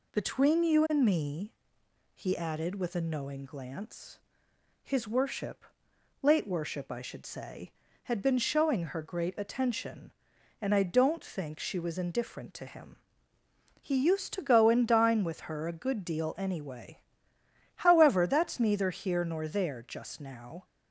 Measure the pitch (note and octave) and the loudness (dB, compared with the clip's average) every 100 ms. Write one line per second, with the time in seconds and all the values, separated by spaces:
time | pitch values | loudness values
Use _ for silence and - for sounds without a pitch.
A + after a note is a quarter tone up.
0 | _ G#3+ - - C#4+ E4 E4+ D#4 D#4 D4+ | _ -4 -4 2 4 4 4 4 4 4
1 | A#3 F3 D3 D3+ G#3 _ _ _ _ _ | 4 2 -2 -6 -8 _ _ _ _ _
2 | _ _ F#3 - E3 D#3 E3+ F#3+ F3+ F3+ | _ _ -4 -2 -4 -4 -4 -4 -4 -2
3 | E3 D#3 C#3 C#3 C#3 C#3+ B2+ C#3 G#3+ - | -2 -4 -6 -8 -10 -10 -8 -10 -10 -14
4 | - - _ _ _ _ _ _ - C4+ | -20 -20 _ _ _ _ _ _ -4 -4
5 | G#3+ A#3+ C4+ - B2 - - _ _ _ | 0 0 0 -4 -8 -10 -20 _ _ _
6 | _ _ C#4 D#4 G#3+ F3 D3 D3 - B2 | _ _ 4 4 2 -4 -2 -8 -8 -8
7 | B2 C#3 - - A#2 - F#3 _ _ _ | -8 -12 -12 -12 -10 -10 -14 _ _ _
8 | - A3+ C4+ B3+ - D4+ D#4+ G#3+ E3 E3 | -4 0 2 2 2 2 2 2 -2 -6
9 | D#3 F3 E3+ - G3+ - B3+ A#3 - - | -4 -4 -2 -4 -8 0 0 0 -8 -12
10 | - _ _ _ _ _ G3 G3+ F#3 B3 | -18 _ _ _ _ _ 2 2 4 4
11 | C4 E4+ - - D#3 D#3 - F#3 E3+ E3 | 4 0 -6 -6 -6 -6 -6 -4 -4 -4
12 | F3 E3 - - A#2+ - C3 - - - | -2 -2 -4 -10 -12 -12 -12 -12 -16 -20
13 | _ _ _ _ _ _ _ _ - C4+ | _ _ _ _ _ _ _ _ -2 2
14 | C#4+ G4 - - C#4 A#3 A3+ A#3 A#3 A3+ | 4 2 -2 -8 4 6 8 6 4 4
15 | A3+ A3+ F3 D#3 - D#3 D#3+ E3 C4 A#3 | 4 2 0 -4 -6 -4 -4 -4 -4 -4
16 | F3 D#3 D#3+ - F#3+ F3 D3 B2 G2 - | -2 -2 -2 -2 -4 -4 -6 -10 -12 -18
17 | _ _ _ _ _ _ _ - F4 E4+ | _ _ _ _ _ _ _ 2 6 8
18 | D4+ F#3 F3 C#4+ F4 - A3 G3+ F#3+ - | 8 6 2 2 0 0 0 2 0 -2
19 | F#3+ F3 E3+ D#3+ D#3 G3 F3 B2+ A2+ - | -2 0 0 -4 -2 0 -2 -4 -10 -12
20 | A2+ - C#3 B2 A#2+ E3 _ _ _ | -12 -12 -12 -12 -12 -14 _ _ _